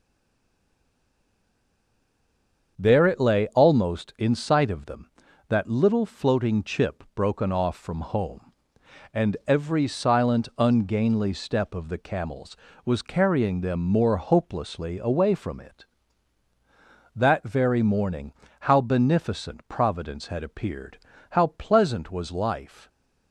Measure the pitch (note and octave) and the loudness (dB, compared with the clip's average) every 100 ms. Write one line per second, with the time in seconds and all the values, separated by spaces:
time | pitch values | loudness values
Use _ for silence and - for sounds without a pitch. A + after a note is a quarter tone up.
0 | _ _ _ _ _ _ _ _ _ _ | _ _ _ _ _ _ _ _ _ _
1 | _ _ _ _ _ _ _ _ _ _ | _ _ _ _ _ _ _ _ _ _
2 | _ _ _ _ _ _ _ - G2 C3 | _ _ _ _ _ _ _ 0 6 6
3 | F3 - B2 G#2 G#2+ - D#3 C#3 F2+ E2+ | 6 4 2 2 2 6 6 6 2 -4
4 | - - A2 A#2+ - D3+ C3 D#2+ C#2+ - | -10 -2 0 0 2 0 2 -4 -10 -16
5 | - _ _ _ _ G#2+ G2 A#2 G3 A#3 | -18 _ _ _ _ -2 0 2 2 2
6 | A3 - C#3 C3 A#2 A2 - - A2+ - | -4 -2 0 2 2 0 -2 -2 -2 -2
7 | - - G2+ - F#2+ F#2 F2+ - - E2 | -14 -2 -2 0 -2 0 -2 -4 -10 -8
8 | E2 G#2+ E2 C2+ - _ _ _ _ - | -4 -4 -4 -10 -20 _ _ _ _ -20
9 | - A2+ G#2+ F#2+ - C#3+ D3 D#3+ C#3 - | -10 -2 -2 -2 0 0 0 -2 -2 -2
10 | B2+ A#2+ B2 A#2+ A2+ - A#2+ A#2+ F#2+ G#2+ | 0 2 2 0 -2 0 2 2 2 0
11 | A2+ A2 G#2 - - A2 G2 F#2 D#2+ F2 | 0 0 -2 -4 -4 -4 -4 -8 -8 -10
12 | - G2 D#2+ C2+ - - - - - A#2+ | -8 -8 -6 -10 -16 -20 -20 -10 -4 -4
13 | - F3 G3 E3 G#2+ F2+ F2+ F2 F2 G#2+ | -2 0 2 2 0 -2 -2 -2 0 2
14 | A#2 G#2 - F3 - E2+ D2 - E2 F2 | 2 0 2 2 2 -10 -10 -10 -8 -6
15 | A#2 C#3 G3 G3 - C2+ B1 _ - _ | -2 0 0 0 -6 -12 -16 _ -20 _
16 | _ _ _ _ _ _ _ _ _ _ | _ _ _ _ _ _ _ _ _ _
17 | _ G#2+ B2+ D#3 A#2 C3+ B2+ A#2+ A2 G2+ | _ 0 2 2 0 0 2 2 2 2
18 | G2+ D#2 C#2+ _ - _ - C#3 A#2 B2+ | -2 -4 -10 _ -20 _ 2 2 2 2
19 | B2+ E3 - G2 - - _ - A#2 E2+ | 2 2 -2 -8 -10 -14 _ -2 -2 -2
20 | D2+ C#2+ - E2+ D2+ - G#2 C#2 C2+ - | -10 -12 -8 -8 -8 -8 -8 -8 -14 -20
21 | _ - _ F3+ E3 - - A3 F#3 G2+ | _ -20 _ 0 0 -4 2 2 2 -2
22 | D#2+ F2+ E2 F2 A2 D2+ C#2 - - _ | -6 -8 -6 -4 -4 -4 -10 -20 -20 _
23 | _ _ _ | _ _ _